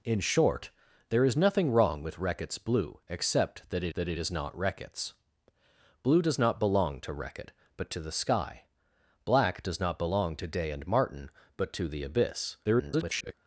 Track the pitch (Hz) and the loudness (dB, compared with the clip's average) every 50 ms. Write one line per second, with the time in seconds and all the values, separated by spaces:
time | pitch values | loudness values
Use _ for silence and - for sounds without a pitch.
0 | _ 117 113 101 - - - 165 156 104 67 - - - _ _ _ _ _ _ | _ 0 0 0 0 2 4 4 4 4 2 0 -10 -14 _ _ _ _ _ _
1 | _ _ 113 120 131 131 113 143 180 196 - 202 180 139 113 117 110 85 78 73 | _ _ 2 4 4 4 4 4 2 4 4 2 2 4 6 6 6 4 2 -2
2 | 76 80 - 80 92 92 85 - 80 - - - _ 110 120 113 82 - - - | -6 -8 -6 -2 -2 -2 -2 -4 -6 -8 -8 -8 _ 0 2 2 2 0 -6 -16
3 | _ - 85 87 - - - 139 95 - _ - - - - 87 87 87 - 90 | _ -10 -6 -4 -4 0 2 2 0 0 _ -18 -10 -6 -4 -2 -2 -2 -2 -2
4 | 85 - 85 80 80 80 90 78 71 - - 82 92 98 - - - - _ - | -2 -2 -2 -4 -4 -4 -4 -4 -4 -6 -6 -2 -2 -2 -2 -4 -14 -14 _ -12
5 | - - - _ _ _ _ _ _ _ _ _ _ _ _ _ _ _ _ _ | -12 -12 -12 _ _ _ _ _ _ _ _ _ _ _ _ _ _ _ _ _
6 | - 127 151 175 170 165 135 - 120 117 - - 107 101 98 98 92 73 69 67 | 0 2 4 4 4 2 2 4 4 2 4 2 2 4 4 4 2 2 -2 -6
7 | - - 73 71 71 69 - - - - - _ _ _ _ - 90 - - 87 | -8 -8 -6 -6 -8 -8 -10 -12 -14 -14 -18 _ _ _ _ -10 -8 -6 -6 -8
8 | 78 78 - - - - 127 104 80 - - - _ _ _ _ _ _ _ _ | -6 -6 -6 -4 0 0 0 0 0 -4 -10 -16 _ _ _ _ _ _ _ _
9 | _ _ _ _ _ - 117 139 120 92 - - - 98 87 - 95 87 82 - | _ _ _ _ _ 2 4 4 4 2 0 -2 -6 -6 -2 0 -2 -2 0 0
10 | 85 85 92 101 95 82 80 - 87 80 - 92 82 78 73 71 73 85 107 127 | -2 0 2 0 0 0 -2 -6 -8 -4 -4 -2 -2 -2 -4 -6 -4 0 2 2
11 | 135 - - 71 69 67 _ - _ _ _ - 95 - - - 92 78 76 73 | 2 0 -4 -12 -12 -14 _ -20 _ _ _ -6 -6 -4 -2 -4 -4 -4 -4 -6
12 | 71 71 80 120 117 - - - - - - _ _ 107 113 123 139 71 - 247 | -6 -2 0 0 0 0 0 -8 -10 -10 -10 _ _ 2 2 2 2 0 -4 -4
13 | - 85 - - - - - _ _ | -2 -2 -6 -6 -8 -10 -16 _ _